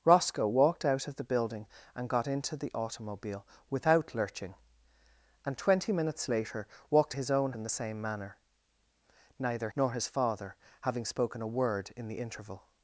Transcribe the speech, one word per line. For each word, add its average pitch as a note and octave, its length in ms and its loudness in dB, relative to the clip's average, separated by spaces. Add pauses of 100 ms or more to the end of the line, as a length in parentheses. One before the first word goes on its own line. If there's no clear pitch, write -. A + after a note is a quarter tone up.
Roscoe E3 440 6
walked C3 360 4
out C3+ 240 2
of C#3 100 -8
the C#3 60 -8
building A2+ 440 0 (260)
and B2 160 -8
got B2 180 0
into C#3+ 300 -4
the D3 160 -6
automobile G#2+ 720 -6 (240)
without D#3+ 460 2
lurching, G2 400 -4 (920)
and C3+ 140 -4
twenty F#3+ 320 2
minutes D#3+ 360 -2
later A2 400 -2 (220)
walked D3+ 260 4
his C3+ 200 -6
own C#3 240 2
in A2 80 -8
the A2 80 -6
same A2 320 -6
manner, G#2 380 -6 (1000)
neither A#2+ 360 -2
nor C3+ 180 2
his A#2+ 140 -4
father A2 500 -2 (260)
having A#2+ 220 -2
spoken A#2 380 -2
a A2 60 -4
word A2+ 480 0
in A#2 100 -10
the A2 140 -6
interval. G#2 500 -10 (140)